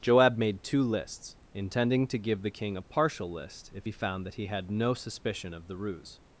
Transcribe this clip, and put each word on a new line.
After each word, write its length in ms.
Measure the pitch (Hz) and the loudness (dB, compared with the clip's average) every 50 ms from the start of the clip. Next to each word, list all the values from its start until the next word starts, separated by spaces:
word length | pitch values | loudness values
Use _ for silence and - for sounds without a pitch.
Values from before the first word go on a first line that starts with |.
Joab 340 | - 120 120 127 127 127 120 | 6 8 8 10 8 8 6
made 280 | 113 113 107 101 98 - | 4 2 0 0 -2 -4
two 180 | - - 139 | 0 2 2
lists, 560 | 135 117 110 95 - - - - - - - - - - - | 4 2 0 -2 -2 -8 -12 -14 -16 -18 -18 -20 -20 -12 -8
intending 540 | 104 98 95 - 123 120 120 127 131 131 | -6 -6 -2 0 2 4 4 4 4 2
to 100 | 127 - | 2 0
give 240 | 113 101 113 107 98 | -2 0 0 -2 0
the 80 | 98 | -2
king 300 | 107 - - 110 104 98 | -6 -4 -4 -4 -4 -4
a 40 | 92 | -6
partial 520 | 95 - - 147 156 156 - - 101 87 85 | -8 -2 0 2 2 2 0 -4 -8 -6 -6
list 360 | 80 69 - - - - - - | -8 -10 -10 -14 -18 -18 -14 -14
if 140 | 98 - | -8 -8
he 80 | 110 | -8
found 340 | 104 - 113 98 92 92 92 | -6 -4 -4 -4 -2 -4 -6
that 80 | 95 - | -8 -6
he 100 | - 104 | -8 -6
had 240 | 95 104 98 92 90 | -4 -4 -6 -4 -2
no 220 | 104 107 117 123 | -2 0 2 0
suspicion 640 | 127 123 - 113 - - - 113 104 - - 90 82 | 0 -2 -4 -10 -12 -4 -4 -4 -4 -4 -8 -10 -10
of 140 | 82 82 87 | -12 -10 -10
the 80 | 95 | -8
ruse. 440 | 92 101 104 90 76 73 - - - - - - - | -6 -6 -6 -6 -8 -12 -18 -20 -20 -20 -20 -20 -20